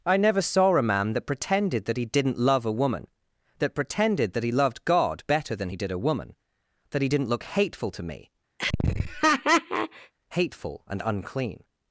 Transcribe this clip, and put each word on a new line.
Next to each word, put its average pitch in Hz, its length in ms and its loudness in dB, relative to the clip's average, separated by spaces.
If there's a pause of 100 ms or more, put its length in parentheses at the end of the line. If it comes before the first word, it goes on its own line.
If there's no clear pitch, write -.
I 185 120 4
never 196 240 4
saw 190 340 4
a 139 80 4
man 104 300 2
that 120 140 -4
pretended 156 580 -2
that 117 120 -2
he 123 80 -2
didn't 131 340 0
love 127 260 2
a 110 60 0
woman; 117 340 -2 (540)
that 147 160 -2
pretended 151 580 0
that 120 80 -2
he 117 100 -2
loved 127 320 0
God 139 440 2
better 143 280 0
than 98 140 -4
he 90 80 -6
did 92 160 -4
a 92 80 -2
woman, 104 380 -4 (540)
that 139 120 -2
he 135 60 0
didn't 139 200 0
look 120 140 -2
hateful 180 480 -2
to 90 120 -12
me, 78 280 -12 (2000)
hateful - 560 -4
and 95 180 -6
unclean. 107 580 -4 (280)